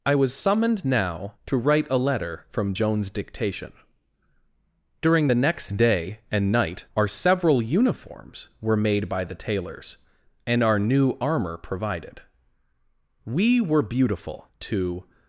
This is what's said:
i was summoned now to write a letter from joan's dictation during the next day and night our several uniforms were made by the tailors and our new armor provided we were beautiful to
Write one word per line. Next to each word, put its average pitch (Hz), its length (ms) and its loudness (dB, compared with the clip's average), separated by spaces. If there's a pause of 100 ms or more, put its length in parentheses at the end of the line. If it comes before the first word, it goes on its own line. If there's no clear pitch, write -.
i 143 120 2
was 135 200 4
summoned 214 520 2
now 101 500 0 (100)
to 135 120 0
write 147 320 2
a 131 80 2
letter 101 500 -2
from 101 260 -2
joan's 107 380 0
dictation - 640 -6 (1300)
during 160 280 4
the 127 80 4
next 123 420 -2
day 101 420 0 (100)
and 101 220 0
night 98 340 -2 (120)
our 107 100 2
several 175 540 2
uniforms - 880 -4 (100)
were 110 160 0
made 104 320 0
by 92 160 -4
the 90 160 -8
tailors 90 600 -6 (460)
and 120 160 0
our 110 180 4
new 131 420 2
armor 120 360 -2
provided 92 640 -6 (1040)
we 220 360 2
were 156 220 2
beautiful 107 680 -2 (220)
to 92 340 -2 (240)